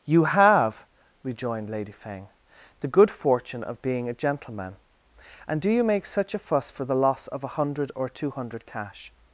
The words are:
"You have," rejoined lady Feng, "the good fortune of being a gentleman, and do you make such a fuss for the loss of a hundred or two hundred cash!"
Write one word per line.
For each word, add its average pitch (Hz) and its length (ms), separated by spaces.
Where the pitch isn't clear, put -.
"You 165 200
have," 156 640
rejoined 117 460
lady 107 240
Feng, 101 380
"the 143 80
good 196 220
fortune 123 520
of 117 200
being 123 260
a 120 60
gentleman, 110 640
and 156 140
do 190 100
you 233 140
make 208 220
such - 280
a 202 60
fuss - 300
for - 160
the 131 100
loss 135 320
of 131 160
a 131 100
hundred 143 400
or 131 140
two 143 220
hundred 117 340
cash!" - 480